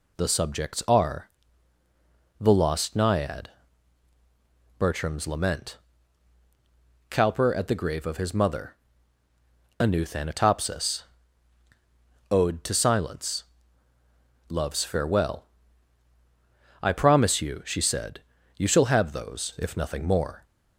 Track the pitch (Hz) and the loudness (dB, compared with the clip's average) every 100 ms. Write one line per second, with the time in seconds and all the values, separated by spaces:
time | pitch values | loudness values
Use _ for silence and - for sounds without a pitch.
0 | _ - - - 80 71 78 - - 117 | _ -4 -2 0 -2 -4 -8 -6 4 4
1 | 76 - - _ _ _ _ _ _ _ | 4 -4 -14 _ _ _ _ _ _ _
2 | _ _ _ _ 104 98 80 78 - 107 | _ _ _ _ 6 6 6 0 -4 0
3 | 110 90 73 - - _ _ _ _ _ | 2 2 -2 -10 -16 _ _ _ _ _
4 | _ _ _ _ _ _ _ _ 95 - | _ _ _ _ _ _ _ _ -2 0
5 | 82 76 78 78 92 80 - - _ _ | -4 -4 -6 -2 0 -2 -8 -18 _ _
6 | _ _ _ _ _ _ _ _ _ _ | _ _ _ _ _ _ _ _ _ _
7 | _ - 110 117 127 98 98 107 85 80 | _ 2 2 2 0 0 -2 -2 -2 -4
8 | 80 78 92 104 101 67 - _ _ _ | -6 -6 -4 0 0 -2 -12 _ _ _
9 | _ _ _ _ _ _ _ _ 117 87 | _ _ _ _ _ _ _ _ 2 2
10 | 82 76 76 - 110 101 - - - - | 0 -4 -6 2 2 2 -4 -4 -6 -6
11 | - _ _ _ _ _ _ _ _ _ | -12 _ _ _ _ _ _ _ _ _
12 | _ _ _ 98 90 82 - 101 123 113 | _ _ _ 2 2 0 -4 0 2 2
13 | 82 - - - - _ _ _ _ _ | -2 -8 -10 -10 -12 _ _ _ _ _
14 | _ _ _ _ _ 85 73 - - 82 | _ _ _ _ _ -4 -4 -6 -4 -4
15 | 73 101 76 - _ _ _ _ _ _ | 0 0 0 -6 _ _ _ _ _ _
16 | _ _ _ _ _ _ _ _ 101 90 | _ _ _ _ _ _ _ _ -2 2
17 | 143 147 104 - 73 - - 92 - 64 | 4 6 4 0 -4 -8 -6 -2 -2 -4
18 | 55 - _ _ _ - 98 170 123 127 | -8 -14 _ _ _ -4 2 4 4 2
19 | 82 69 58 65 - - 76 - 76 69 | 0 -6 -10 -10 -10 -8 -8 -4 -6 -4
20 | 76 92 76 - _ _ _ | 0 0 0 -8 _ _ _